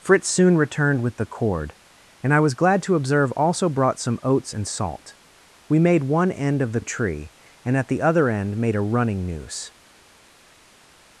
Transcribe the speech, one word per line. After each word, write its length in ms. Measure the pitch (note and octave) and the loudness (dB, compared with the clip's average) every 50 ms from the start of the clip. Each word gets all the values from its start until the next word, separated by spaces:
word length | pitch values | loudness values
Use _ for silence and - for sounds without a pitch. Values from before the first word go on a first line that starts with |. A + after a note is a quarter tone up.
Fritz 260 | - - F#3 F#3+ - | 4 4 2 2 2
soon 300 | - - - F#3 F#3 F3+ | -2 2 4 4 6 6
returned 460 | D#3+ D3+ C3+ - - D3 C#3+ C#3+ B2+ A#2 | 4 2 0 0 0 0 2 2 0 0
with 140 | A#2+ - | -2 -2
the 100 | - A2+ | -4 -8
cord, 480 | - - - B2 G#2+ F#2 D#2+ D2+ D#2+ - - - _ - _ - _ - _ - | -8 -4 -2 -2 0 0 -2 -4 -8 -10 -16 -20 _ -20 _ -20 _ -18 _ 0
and 100 | C3 D3 | 2 4
I 60 | D3+ | 4
was 160 | D#3 D3+ B2+ | 4 2 2
glad 260 | - E3 F3+ G3 G3 - | 2 2 2 2 2 0
to 120 | - F#3 | 0 0
observe 360 | D#3+ C3+ C3 C#3+ D3 C#3+ B2+ - | 0 0 0 2 2 2 0 0
also 360 | - D3 E3+ F3 - F#3+ F3 | 0 0 0 0 0 -2 -2
brought 300 | C#3 C#3 C3 B2+ - - | 0 2 0 0 0 -2
some 200 | - B2 A#2 - - | -4 -4 -4 -2 0
oats 280 | C3 C3+ C3+ - - | 0 0 0 0 -4
and 160 | - G#2 G2+ | -8 -8 -6
salt. 500 | - - - G#2+ E2+ C#2+ - - - - _ _ - _ _ - _ _ _ _ | -6 -6 -6 -6 -6 -6 -10 -16 -20 -20 _ _ -20 _ _ -20 _ _ _ _
We 100 | _ D3+ | _ 2
made 280 | D#3+ E3 F3 F3 E3 C#3 | 4 4 4 4 2 2
one 260 | C3 D3 E3 F3+ F#3 | 0 0 0 0 0
end 300 | - - C#3 C#3+ D3 C#3 | -2 -2 -2 -2 0 0
of 100 | C3+ A#2 | -2 -2
the 80 | A2 A#2 | -2 -6
a 40 | |
tree, 500 | - - - - B2 F#2+ D#2 D2 D2+ D2+ _ - - - - _ | -6 -6 -6 -4 -4 -4 -4 -6 -10 -14 _ -20 -20 -20 -20 _
and 140 | _ A#2+ C3 | _ -2 -2
at 120 | C3+ B2 - | -2 0 -2
the 120 | C3+ - | -4 0
other 300 | A#2 D#3+ E3 F3 D3+ B2 | 0 2 2 2 2 2
end 260 | A2 G#2 G2 G2+ G#2 | 0 -2 -2 -4 -2
made 180 | A2+ A#2 A#2 G#2 | -2 -2 0 0
a 60 | G#2 | 0
running 460 | G2+ G#2 A2+ A#2+ A#2+ A#2 G2+ F#2+ F2+ | 0 0 0 0 0 0 -2 -4 -4
noose. 460 | F2+ E2+ D2+ C2+ - - - - - - _ _ _ _ - _ _ _ _ _ _ _ _ _ _ _ _ _ _ _ _ _ _ _ _ _ _ _ _ | -6 -6 -8 -10 -12 -12 -14 -14 -14 -18 _ _ _ _ -20 _ _ _ _ _ _ _ _ _ _ _ _ _ _ _ _ _ _ _ _ _ _ _ _